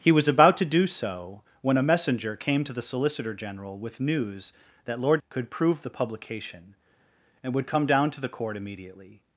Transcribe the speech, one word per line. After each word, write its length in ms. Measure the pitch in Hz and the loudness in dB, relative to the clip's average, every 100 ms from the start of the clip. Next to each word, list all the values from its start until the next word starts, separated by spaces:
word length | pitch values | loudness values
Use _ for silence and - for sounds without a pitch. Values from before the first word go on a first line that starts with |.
He 100 | 165 | 6
was 160 | 156 147 | 6 4
about 300 | 135 160 180 | 8 8 8
to 80 | |
do 220 | 165 160 185 | 0 2 0
so 540 | - 107 90 90 101 _ _ | -2 -6 -6 -10 -16 _ _
when 160 | 131 135 | 0 2
a 60 | |
messenger 520 | 143 170 151 120 110 | 4 2 2 -2 -4
came 280 | 107 - 143 | -6 -2 -2
to 100 | 143 | -2
the 80 | 123 | -6
Solicitor 540 | - 127 143 143 113 | -6 -2 -2 -2 -8
General 420 | 104 107 98 98 98 | -8 -10 -10 -10 -10
with 220 | 113 - | -10 -4
news 520 | 139 156 107 98 - _ _ _ | -2 -2 -4 -8 -16 _ _ _
that 140 | - 117 | -8 -2
Lord 220 | 131 156 _ | 2 2 _
Could 220 | 131 120 | -8 -8
prove 320 | - 165 156 | 0 0 0
the 80 | 123 | -6
publication, 840 | - 120 110 - 110 - 87 90 101 _ _ _ _ _ _ | -4 -4 -4 -10 -10 -10 -16 -20 _ _ _ _ _ _ _
and 100 | 131 131 | -4 -4
would 100 | 131 | 0
come 180 | 151 | 0
down 280 | 143 139 147 | 4 4 2
to 80 | 143 | -2
the 80 | 131 | -10
court 280 | - 113 104 | -6 -8 -6
immediately. 640 | 101 98 92 95 95 107 _ | -10 -12 -14 -18 -20 -20 _